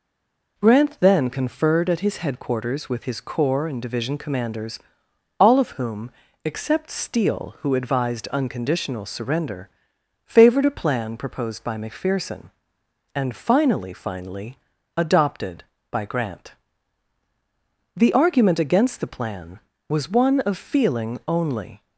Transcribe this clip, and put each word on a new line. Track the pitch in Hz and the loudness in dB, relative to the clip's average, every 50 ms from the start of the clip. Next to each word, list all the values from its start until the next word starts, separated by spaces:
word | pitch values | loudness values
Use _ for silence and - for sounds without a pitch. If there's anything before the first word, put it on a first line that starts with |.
| _ _ _ _ _ _ _ _ _ _ _ _ | _ _ _ _ _ _ _ _ _ _ _ _
Grant | 202 220 240 277 294 285 - _ | 6 6 8 8 6 2 2 _
then | 175 190 196 165 131 123 | 4 6 6 6 2 0
conferred | - 139 131 123 - - 156 156 160 165 170 175 | 0 -2 -4 -4 -2 0 2 2 2 2 2 0
at | 175 165 | -2 0
his | 190 208 - | 0 -4 -2
headquarters | - - 151 127 - - - 123 110 107 120 131 151 - - | -2 -4 -4 -4 -4 -4 -4 -4 -2 -2 -4 -6 -6 -4 -6
with | 127 117 - | -6 -4 -4
his | 131 117 - | -6 -8 -8
corps | _ - - - 151 135 131 139 156 | _ -6 -2 0 0 2 2 0 -2
and | 165 143 120 | -4 -6 -6
division | 117 120 123 120 117 123 143 | -6 -4 -4 -4 -2 -4 -6
commanders, | 143 - 151 139 127 120 117 110 110 110 113 - - _ _ _ _ _ _ _ _ _ _ _ _ | -6 -4 -4 -4 -4 -4 -4 -6 -6 -8 -8 -10 -14 _ _ _ _ _ _ _ _ _ _ _ _
all | 190 220 254 | 4 6 6
of | 269 262 - | 4 2 -2
whom, | - - 127 117 110 104 110 120 _ _ _ _ _ _ _ | -4 -6 -6 -4 -4 -8 -10 -12 _ _ _ _ _ _ _
except | 156 - - - - 302 320 - - | -8 -8 -8 -2 -2 -2 -2 -2 -8
Steele, | - - - - - 240 214 151 104 - - 98 - - | -12 -12 -12 -4 -2 0 0 0 -2 -4 -8 -12 -12 -6
who | - 143 131 | -2 0 0
advised | 131 127 117 139 127 123 120 120 113 - | 0 0 0 0 0 0 -2 -4 -6 -8
unconditional | - - 139 135 120 - 123 120 127 160 175 - - 127 110 101 | -6 -4 -4 -4 -4 -4 -6 -2 -2 -2 -2 -4 -6 -8 -8 -8
surrender, | - - - 113 117 151 170 165 127 101 90 101 _ _ _ _ _ _ _ _ _ _ _ _ | -10 -10 -8 -4 -2 -2 -2 -2 -4 -8 -10 -12 _ _ _ _ _ _ _ _ _ _ _ _
favored | _ - 233 226 240 233 277 269 | _ 8 8 8 8 8 4 0
a | 285 | 0
plan | 277 - - 160 135 120 110 110 113 | -2 0 -2 0 0 0 -2 -6 -8
proposed | 110 - 131 - - 120 113 107 - _ | -8 -8 -8 -6 -6 -6 -6 -6 -6 _
by | 120 113 | -6 -6
McPherson, | 110 107 110 - - - 185 190 190 - - 104 87 - - _ _ _ _ _ _ _ _ _ _ _ _ _ | -6 -8 -8 -10 -4 -2 -2 -2 -2 -4 -8 -10 -12 -12 -20 _ _ _ _ _ _ _ _ _ _ _ _ _
and | 143 135 131 113 | -4 -4 -4 -6
finally | - - - 233 294 320 277 190 117 92 95 87 | -6 0 2 2 4 4 2 0 0 -4 -8 -12
finally | - - 107 92 92 90 92 92 98 101 117 135 _ _ _ _ _ _ _ _ | -8 -8 -6 -6 -6 -8 -8 -10 -10 -10 -10 -14 _ _ _ _ _ _ _ _
adopted | - 170 156 - 170 151 143 - - - 95 85 - - _ _ _ _ _ | -4 0 4 4 4 4 2 0 -6 -8 -8 -8 -12 -18 _ _ _ _ _
by | - 113 104 | -6 -6 -6
Grant. | 98 - 123 117 101 87 - _ - - _ _ _ _ _ _ _ _ _ _ _ _ _ _ _ _ _ _ _ _ _ _ _ _ _ _ _ _ | -4 -4 -4 -4 -4 -6 -12 _ -20 -20 _ _ _ _ _ _ _ _ _ _ _ _ _ _ _ _ _ _ _ _ _ _ _ _ _ _ _ _
The | 175 220 233 - | 2 2 4 4
argument | 254 311 359 - 254 220 190 165 160 | 4 2 4 4 4 4 4 4 2
against | 160 135 175 190 240 262 - - | 0 2 2 2 2 2 -2 -6
the | - | -8
plan | 127 - - 120 113 104 92 85 82 90 110 _ _ _ _ _ _ | -8 -6 -6 -6 -6 -6 -8 -10 -12 -16 -18 _ _ _ _ _ _
was | 151 156 139 - | -4 -4 -2 0
one | 190 240 254 269 269 285 | 0 2 2 2 2 0
of | - 202 190 | 0 -2 -4
feeling | - - - - 285 254 175 127 117 113 113 120 - _ | -6 -8 -2 0 0 2 2 0 0 -4 -4 -6 -8 _
only. | - 165 170 170 151 127 110 90 - 101 - _ _ _ | -2 -2 0 0 -2 -4 -4 -6 -10 -16 -20 _ _ _